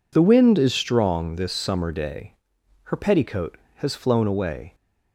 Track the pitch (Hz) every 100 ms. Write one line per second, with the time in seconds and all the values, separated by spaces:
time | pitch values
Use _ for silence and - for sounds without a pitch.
0 | _ 160 175 240 247 196 131 - - 120
1 | 101 82 82 85 92 - - 92 85 78
2 | 73 71 - _ _ _ _ _ - -
3 | - 185 - 98 82 _ _ _ 143 -
4 | 127 117 107 98 90 65 90 _ _ _
5 | _